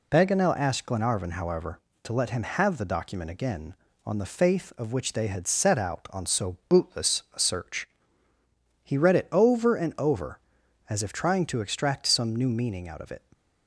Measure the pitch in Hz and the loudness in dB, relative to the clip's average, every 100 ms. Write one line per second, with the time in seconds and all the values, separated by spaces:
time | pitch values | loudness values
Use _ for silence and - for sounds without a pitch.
0 | _ 151 190 190 185 - 139 123 - 117 | _ 2 4 4 2 2 0 -2 -2 0
1 | 117 110 87 85 85 82 82 80 _ _ | 0 0 -2 -4 -4 -4 -6 -10 _ _
2 | - 117 113 123 107 - 202 151 95 87 | -4 -2 -2 -4 -4 0 0 0 -2 -2
3 | - 95 82 85 131 87 78 - _ _ | -4 -8 -8 -6 -4 -4 -8 -16 _ _
4 | - 107 95 - 180 185 - - 110 127 | -6 -6 -6 2 2 2 -4 -10 -4 -4
5 | - - 110 95 85 - 196 151 92 82 | -2 -2 -2 -4 -2 2 2 2 0 -6
6 | - 95 85 - 98 87 _ 180 - - | -10 -8 -2 -2 -2 -8 _ 4 4 -4
7 | - - _ - - 90 - - - _ | -2 -2 _ -2 -2 -2 -6 -10 -10 _
8 | _ _ _ _ _ _ _ _ - 139 | _ _ _ _ _ _ _ _ -4 4
9 | 175 175 - - 233 240 233 220 165 - | 4 4 2 4 6 6 2 2 -2 0
10 | 147 117 - - _ _ _ _ - 107 | 0 0 -4 -10 _ _ _ _ -6 -4
11 | 101 - 165 190 160 123 101 - 143 139 | -4 -2 0 0 0 -2 -4 -2 -2 0
12 | - - 117 113 127 113 120 92 87 76 | 0 2 0 0 0 0 -2 -4 -8 -12
13 | - - _ _ _ _ | -10 -12 _ _ _ _